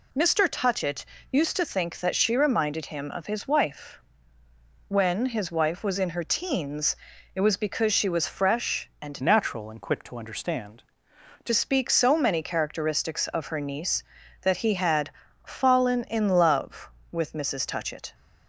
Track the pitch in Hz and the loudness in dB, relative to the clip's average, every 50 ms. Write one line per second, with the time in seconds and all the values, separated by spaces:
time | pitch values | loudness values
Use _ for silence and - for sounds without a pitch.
0 | _ _ _ 262 339 339 - - 392 - - - - 247 226 - - 143 143 - | _ _ _ 0 2 2 4 4 4 2 2 2 2 2 2 2 -2 -2 -4 -4
1 | - - - - - - - 269 330 - - - 349 - - 196 175 175 - - | -10 -16 -20 -20 -8 0 2 2 2 2 0 -2 -2 0 0 -2 -2 -2 -4 -2
2 | - 180 - - - - 233 254 294 294 233 170 151 151 143 160 151 - 165 143 | -2 -2 0 0 0 0 2 2 2 4 4 2 2 0 -2 -4 -6 -6 -8 -8
3 | 143 143 - 170 160 - 208 208 - - 294 302 208 143 - - - - - - | -8 -6 -8 -8 -6 -6 -6 -6 -2 0 2 2 2 0 -4 -12 -20 -20 -20 -20
4 | _ _ _ _ _ _ _ - - _ _ _ - _ - - - _ 196 196 | _ _ _ _ _ _ _ -20 -20 _ _ _ -20 _ -20 -20 -8 _ 0 2
5 | 190 180 175 202 247 262 233 220 185 - 165 160 156 156 175 - - 202 180 190 | 2 2 2 0 -2 -2 -2 -4 -4 -2 0 0 0 0 0 -2 -2 -2 0 0
6 | 190 175 160 175 165 - - - 349 370 302 185 147 139 147 151 151 - - - | -2 -2 -2 -4 -4 -4 -4 -4 -2 -2 -2 -2 -2 -4 -4 -2 -2 -4 -4 -4
7 | - - - - - - - 190 196 214 202 - 214 202 - - 226 214 208 - | -12 -20 -20 -20 -20 -10 -4 0 0 0 2 0 -4 -6 -2 0 0 0 2 0
8 | - 190 170 170 160 - - - 196 185 220 240 - - - - - _ _ _ | 0 0 0 0 -2 -2 -2 2 2 2 4 2 0 -4 -4 -6 -6 _ _ _
9 | 147 147 143 - 131 160 208 220 - - - 117 107 107 110 110 - - 151 - | -12 -12 -8 -2 4 4 4 4 4 0 -6 -6 -8 -10 -12 -12 -2 -4 -4 -4
10 | - - 127 120 113 107 107 - - - 165 127 104 104 107 117 _ _ _ _ | -4 -12 -10 -10 -10 -8 -10 -6 -4 -4 -4 -4 -6 -10 -16 -20 _ _ _ _
11 | _ _ _ - - - - _ _ - 233 - - _ 269 269 254 - - - | _ _ _ -20 -20 -20 -20 _ _ -2 -2 -2 0 _ 0 0 0 0 0 4
12 | 247 247 294 330 285 220 180 160 156 - - 165 156 151 - 170 151 156 151 - | 4 4 4 4 4 2 2 0 -2 -2 0 0 0 0 -2 -2 -2 0 -2 -2
13 | - 165 151 - - - - 165 151 - 165 151 147 139 139 143 175 - - - | -4 -4 -4 -4 -6 -4 -4 -6 -4 -4 -6 -4 -4 -4 -6 -6 -4 -4 -4 -4
14 | - _ - - - - - - - 190 185 - - 220 202 175 185 170 156 151 | -6 _ -20 -20 -20 -20 -20 -2 0 0 0 2 0 0 0 2 2 2 2 2
15 | 147 - - - - _ _ _ _ - - - - 262 254 254 254 247 247 247 | 0 -4 -10 -20 -20 _ _ _ _ -16 -4 2 4 4 6 6 4 4 2 0
16 | - - 226 220 214 202 185 175 170 160 147 131 - - - - - - - - | -2 -2 -2 0 2 4 6 6 6 6 6 4 0 -6 -12 -16 -18 -18 -20 -20
17 | - - - 170 160 - - 156 143 - - 131 - - - 117 - - - - | -16 -6 -2 -2 -2 -2 -2 -4 -4 -4 -4 -4 -4 -4 -4 -4 -6 -6 -10 -10
18 | - - - _ _ _ _ _ _ | -14 -14 -16 _ _ _ _ _ _